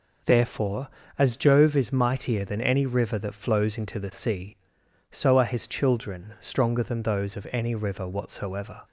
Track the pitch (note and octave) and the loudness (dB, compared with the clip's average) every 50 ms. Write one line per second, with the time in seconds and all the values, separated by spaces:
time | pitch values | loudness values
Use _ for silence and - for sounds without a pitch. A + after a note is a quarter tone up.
0 | _ _ _ _ _ - B2+ A#2+ A#2+ - - - A2 G2 G2 A2+ C#3 - - - | _ _ _ _ _ 4 4 4 4 0 -2 -4 -4 -2 -2 -6 -8 -10 -14 -20
1 | - - - - C#3+ B2+ A#2 - - C#3+ C#3 C#3+ D3+ D#3 C#3+ C#3+ B2 - C3 C3 | -20 -18 0 0 2 2 2 4 4 6 8 8 6 6 4 0 0 2 2 2
2 | B2 A#2+ C3 C3 - - A#2 G2+ G2 F#2+ G#2 G#2 A#2+ B2 C3 C#3 C#3 C3 A#2+ B2 | 2 2 0 -2 -2 -2 -2 -2 -2 -2 -4 -2 0 2 2 2 0 2 2 0
3 | A#2+ A2 A#2 G#2 G#2+ G#2 - - - - A2 G#2 G#2 A2 G#2 - A2 - - G#2+ | 0 0 -2 -4 -4 -6 -8 -6 -2 0 2 2 2 0 0 -4 -6 -6 -6 -6
4 | F#2+ F#2+ - - - B2 G#2 F#2 F2+ G2+ - _ _ _ _ _ _ _ _ _ | -6 -6 -8 -4 -2 -2 -2 -4 -6 -14 -16 _ _ _ _ _ _ _ _ _
5 | _ _ - - - C3+ C3 C3 B2 A2 B2 A#2 - - - - C#3 C3 B2 A#2 | _ _ -8 0 2 4 6 4 4 2 0 -4 -4 -4 -2 0 2 2 2 0
6 | - G#2 F#2 F2 F2 G#2+ G#2+ - - - - - B2 A#2 A#2+ A#2+ A2+ - A#2+ A#2 | -2 -8 -10 -10 -12 -16 -18 -14 -12 -4 0 0 0 2 2 -2 -2 -2 -4 -2
7 | G#2+ A2+ G#2 G2+ G2+ G2+ - G#2+ G#2 - - A#2+ A2+ A#2 A#2 G#2+ G#2+ G2+ F#2+ - | -2 0 0 0 -2 -4 -6 -8 -8 -6 -4 -4 -2 -2 -2 -2 -2 -4 -4 -4
8 | G2 F2+ F#2 G2+ - - - - G#2 G2 F#2+ G2 G2+ G#2 F#2 - - _ | -6 -6 -6 -6 -8 -8 -10 -8 -6 -6 -6 -6 -8 -8 -14 -18 -18 _